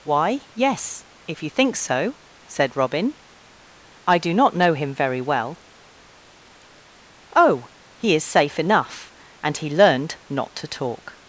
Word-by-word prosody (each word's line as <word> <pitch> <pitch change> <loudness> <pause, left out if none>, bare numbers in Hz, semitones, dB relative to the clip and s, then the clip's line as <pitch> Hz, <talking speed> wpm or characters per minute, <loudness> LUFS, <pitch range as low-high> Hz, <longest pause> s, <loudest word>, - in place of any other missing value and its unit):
Why, 155 - 0
yes, 265 +4 -1 0.2
if 160 -2 -9
you 155 - -5
think 260 - +2
so," 240 +5 -1 0.3
said 135 -3 -1
Robin." 180 - -1 0.9
I 180 -1 +6
do 170 0 -2
not 265 +2 +4
know 175 -1 +4
him 145 -2 -5
very 130 -3 -1
well."" 150 +5 -3 1.8
Oh! 340 0 +5 0.3
he 215 -8 +2
is 155 - +1
safe 145 -1 +2
enough, 200 +7 0 0.3
and 150 -1 -1
he 155 0 -6
learned 155 -3 +4
not 135 -2 -5
to - - -8
talk. - - -8
160 Hz, 140 wpm, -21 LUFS, 145-215 Hz, 1.8 s, I